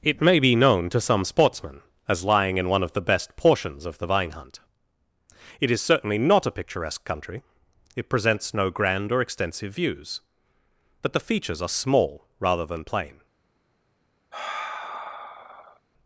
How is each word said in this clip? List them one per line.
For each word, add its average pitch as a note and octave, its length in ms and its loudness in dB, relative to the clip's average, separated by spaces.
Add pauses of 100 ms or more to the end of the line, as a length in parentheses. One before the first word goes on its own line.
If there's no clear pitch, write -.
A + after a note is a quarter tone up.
It D3+ 160 0
may E3+ 200 6
be C3 160 6
known A2 340 4
to A#2 120 0
some G2+ 220 2
sportsmen, E2+ 580 0 (260)
as F2+ 180 -2
lying G2 320 2
in F2+ 120 0
one F#2+ 120 2
of F2+ 120 -4
the F2+ 140 -4
best - 280 0
portions D#2+ 500 2
of E2 140 -10
the F2 80 -6
Vine F#2 240 0
Hunt. D2 280 -16 (1000)
It C3+ 100 0
is A#2 100 2
certainly G#2+ 380 2
not F3 300 4
a - 40 -2
picturesque - 540 -8
country; F2+ 380 -8 (520)
it - 140 -8
presents A2 420 0
no G2 200 0
grand G2 400 -2
or B2+ 100 0
extensive G2 540 -6
views; A2+ 480 -6 (800)
but - 100 -4
the D3 80 0
features F2 420 -2
are - 200 -2
small G#2+ 420 2 (160)
rather F2+ 240 0
than D#2+ 220 -8
plain. E2+ 340 -6 (2750)